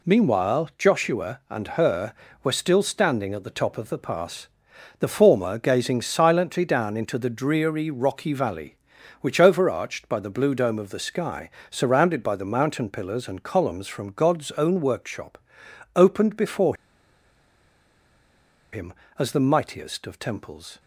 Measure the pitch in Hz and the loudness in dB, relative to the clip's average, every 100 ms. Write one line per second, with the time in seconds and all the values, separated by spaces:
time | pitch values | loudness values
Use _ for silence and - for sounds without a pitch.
0 | - 220 180 98 95 131 160 _ 190 180 | 4 4 4 2 2 0 -2 _ 2 2
1 | - 117 87 123 _ 110 101 - 160 87 | -2 -4 -4 -10 _ -8 -6 0 2 0
2 | 110 - - - 135 - - 185 190 - | -6 -10 -20 -6 -4 -2 2 2 2 0
3 | 185 120 98 101 107 - 117 - 110 156 | 0 0 -4 -8 -10 -4 -4 -4 -8 -10
4 | - 90 85 - - _ _ - - _ | -6 -8 -8 -12 -18 _ _ -20 -20 _
5 | 139 - 208 120 90 113 - 127 117 123 | -6 6 8 8 0 -2 2 2 2 -2
6 | - - 165 170 175 - 175 143 107 107 | -2 2 4 4 0 -4 0 0 -2 -4
7 | 107 123 123 113 131 156 156 156 156 131 | -4 -4 -4 -4 -2 0 0 -2 -6 0
8 | 131 - 160 135 123 82 71 _ _ _ | -2 -2 -6 -2 -2 -4 -12 _ _ _
9 | - - - - 180 165 175 85 101 - | -20 -6 -4 6 6 6 0 0 -6 -10
10 | _ 113 101 101 143 127 123 107 101 101 | _ -6 -4 -2 -2 2 0 -2 -8 -10
11 | - - 156 76 80 - - - 131 131 | -8 -6 -6 -8 -14 -20 -16 -2 2 4
12 | 180 151 107 98 98 120 151 - 110 - | 4 2 -4 -4 -2 0 -2 -2 -8 -8
13 | 92 117 - 95 - 190 135 87 98 - | -6 -8 -8 -12 -2 0 0 -4 -10 -10
14 | 101 98 160 175 143 - 156 185 139 110 | -12 0 2 2 -6 -2 0 2 0 -2
15 | - - - - _ - - - - - | -6 -14 -14 -18 _ -20 -20 -20 -4 6
16 | 185 - 214 - 214 - 175 110 _ _ | 6 6 0 0 -4 0 0 0 _ _
17 | _ _ _ _ _ _ _ _ _ _ | _ _ _ _ _ _ _ _ _ _
18 | _ _ _ _ _ _ _ 101 87 - | _ _ _ _ _ _ _ -12 -12 -16
19 | _ - 135 147 135 147 - - - - | _ -6 -2 2 4 2 0 -12 -12 -12
20 | - - - 101 - 78 - - | -14 -10 -8 -8 -12 -18 -18 -20